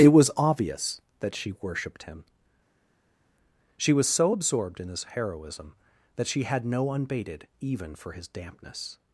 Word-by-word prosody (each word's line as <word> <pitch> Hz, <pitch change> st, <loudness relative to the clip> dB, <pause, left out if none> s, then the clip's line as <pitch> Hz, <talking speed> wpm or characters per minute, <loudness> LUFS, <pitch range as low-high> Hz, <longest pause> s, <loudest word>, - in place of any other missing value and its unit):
It 145 Hz, +2 st, +13 dB
was 145 Hz, -2 st, +9 dB
obvious 155 Hz, +1 st, +1 dB, 0.2 s
that -, -, -4 dB
she -, -, -5 dB
worshipped -, -, -6 dB
him. -, -, -16 dB, 1.5 s
She 150 Hz, -, +4 dB
was 140 Hz, -2 st, +5 dB
so 170 Hz, +6 st, +5 dB
absorbed 155 Hz, -, 0 dB
in 90 Hz, -, -9 dB
his 90 Hz, -1 st, -5 dB
heroism 85 Hz, -11 st, -8 dB, 0.4 s
that 120 Hz, -, -3 dB
she 140 Hz, -, 0 dB
had 130 Hz, -2 st, -2 dB
no 125 Hz, +3 st, -1 dB
unbated 135 Hz, -6 st, -5 dB
even 105 Hz, -, -6 dB
for 90 Hz, -, -13 dB
his 90 Hz, 0 st, -13 dB
dampness. 90 Hz, -3 st, -12 dB
125 Hz, 150 wpm, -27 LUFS, 90-140 Hz, 1.5 s, It